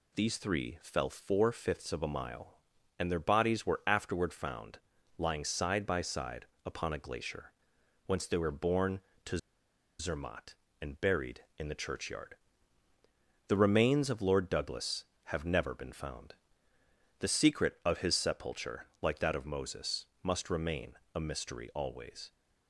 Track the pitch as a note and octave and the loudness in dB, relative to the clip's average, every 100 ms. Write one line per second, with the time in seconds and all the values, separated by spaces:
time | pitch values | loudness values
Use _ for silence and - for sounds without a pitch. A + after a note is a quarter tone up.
0 | _ - A2 - G#2+ D#2+ A#1+ E2 - E2 | _ 0 0 0 0 0 -2 -10 -4 -2
1 | C2+ - - G2 A2+ A#2+ - F2 - E2 | -2 -6 0 4 4 2 -4 -2 -4 -4
2 | D2+ C#2+ B1 A#1 - _ _ _ _ - | -2 -4 -6 -10 -14 _ _ _ _ -4
3 | F2+ F2 D#2 G#2+ A2+ A2 - E2 - G#2 | 0 2 4 6 6 2 0 0 4 2
4 | - F2+ E2+ - D2 A#1 G#1+ - _ _ | 2 -2 -2 -2 -6 -6 -12 -18 _ _
5 | _ - E2 D#2 D2 - F2 G#2 G#2 F2 | _ -2 0 0 -4 -2 0 0 2 0
6 | E2+ - B1+ A#1+ - _ - - E2 D2+ | 0 -4 -6 -8 -14 _ -12 -4 -2 -4
7 | C2+ B1 - - - _ _ _ _ _ | -6 -8 -8 -10 -16 _ _ _ _ _
8 | - F#2 - F2 E2 D2 F2 F#2 F#2+ F#2+ | -2 -2 2 2 2 0 2 4 2 -2
9 | _ _ - F2 _ _ _ _ _ - | _ _ -6 -6 _ _ _ _ _ -10
10 | - D2+ C2 A#1+ - - _ _ D2+ C#2+ | -6 -6 -6 -10 -18 -20 _ _ -10 0
11 | G2 F2 B1+ B1 - - D2+ D2 - C2+ | 2 2 -2 -10 -20 -10 -8 -6 -6 -6
12 | - - - - _ _ _ _ _ _ | -8 -10 -12 -20 _ _ _ _ _ _
13 | _ _ _ _ - G2+ G#2 G#2 A#2+ C#3+ | _ _ _ _ 0 6 6 8 6 4
14 | C3+ G#2+ F#2+ F#2+ F2+ D#2 - A#1+ - - | 2 0 4 4 4 -2 -2 -6 -6 -8
15 | - _ - D#2+ E2 F2 C2+ C2 B1+ - | -10 _ -6 -4 2 2 2 -8 -12 -10
16 | C#2 B1 - - _ _ _ _ _ _ | -10 -10 -16 -20 _ _ _ _ _ _
17 | _ _ G2 - D#3 - D#2 - F2 E2+ | _ _ -2 4 4 6 0 2 -2 2
18 | F2+ - E2+ - - - - A#1+ - _ | 2 2 0 -2 -6 -6 -8 -8 -14 _
19 | D#2+ D2+ E2 D2+ C#2 C#2+ C2+ - - - | -2 0 0 0 -4 -6 -6 -8 -6 -6
20 | - _ F2+ F2+ - E2+ E2 D2 B1 - | -8 _ -2 -2 0 -2 0 -4 -8 -18
21 | _ E2 D#2 C#2+ - A#1+ A#1 - C2+ B1 | _ -6 -4 -4 -6 -10 -8 -6 -6 -6
22 | A#1 - - _ _ _ | -14 -14 -18 _ _ _